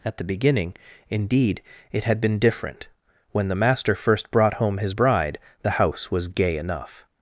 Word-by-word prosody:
At -, -, -6 dB
the -, -, -6 dB
beginning, 95 Hz, -, +1 dB, 0.3 s
indeed, 105 Hz, -1 st, +1 dB, 0.3 s
it 105 Hz, -, -3 dB
had 110 Hz, -1 st, +2 dB
been 110 Hz, -1 st, +1 dB
different; 115 Hz, 0 st, 0 dB, 0.4 s
when 105 Hz, -1 st, 0 dB
the 95 Hz, -, -2 dB
master 110 Hz, 0 st, +2 dB
first 110 Hz, 0 st, +1 dB
brought 110 Hz, -2 st, +4 dB
home 105 Hz, -4 st, -1 dB
his 100 Hz, -2 st, -2 dB
bride 110 Hz, -, +2 dB, 0.2 s
the -, -, 0 dB
house -, -, 0 dB
was 90 Hz, -1 st, -2 dB
gay 90 Hz, -2 st, 0 dB
enough. 75 Hz, -, -8 dB
105 Hz, 175 wpm, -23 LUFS, 95-115 Hz, 0.4 s, brought